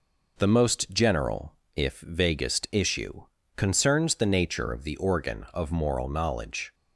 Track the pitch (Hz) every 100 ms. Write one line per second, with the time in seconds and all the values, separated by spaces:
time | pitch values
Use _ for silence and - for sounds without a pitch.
0 | _ _ _ _ 98 113 120 - - 95
1 | 113 82 62 52 73 _ _ - 67 -
2 | - 82 87 73 65 - - 107 90 -
3 | 50 - - _ _ - 101 92 139 147
4 | 160 - 107 95 87 - 58 62 71 73
5 | 95 87 67 55 - - 76 82 73 64
6 | 65 73 80 58 55 - - _ _